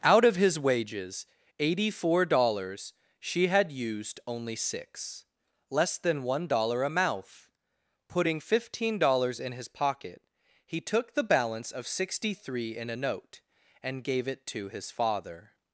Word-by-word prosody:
Out 215 Hz, +5 st, +9 dB
of 235 Hz, -, +8 dB
his 185 Hz, -2 st, +5 dB
wages 110 Hz, -9 st, -1 dB, 0.3 s
eighty 180 Hz, +8 st, +2 dB
four 180 Hz, -2 st, +3 dB
dollars 105 Hz, -, +1 dB, 0.3 s
she 180 Hz, +2 st, +2 dB
had 200 Hz, -2 st, +4 dB
used 110 Hz, -5 st, -5 dB
only 115 Hz, -1 st, -6 dB
six, -, -, -5 dB, 0.4 s
less -, -, +2 dB
than 165 Hz, -6 st, 0 dB
one 135 Hz, +7 st, -1 dB
dollar 120 Hz, -3 st, +2 dB
a 140 Hz, -, +1 dB
mouth! 160 Hz, -, -1 dB, 0.6 s
Putting 165 Hz, -3 st, +1 dB
fifteen 225 Hz, +4 st, 0 dB
dollars 125 Hz, -, +3 dB
in 130 Hz, -, -5 dB
his 125 Hz, -2 st, -9 dB
pocket, 140 Hz, -9 st, -3 dB, 0.4 s
he 165 Hz, -, -5 dB
took 225 Hz, +7 st, -1 dB
the 290 Hz, -, +2 dB
balance 115 Hz, -, +2 dB
of 125 Hz, -2 st, -8 dB
sixty 190 Hz, +3 st, -1 dB
three 125 Hz, -, -6 dB
in 115 Hz, 0 st, -7 dB
a 115 Hz, -, -3 dB
note, 135 Hz, +4 st, -5 dB, 0.4 s
and 130 Hz, -1 st, -5 dB
gave 130 Hz, -1 st, -1 dB
it 135 Hz, 0 st, -5 dB
to 100 Hz, -2 st, -6 dB
his -, -, -8 dB
father. 100 Hz, -7 st, -3 dB
135 Hz, 155 wpm, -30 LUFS, 115-180 Hz, 0.6 s, Out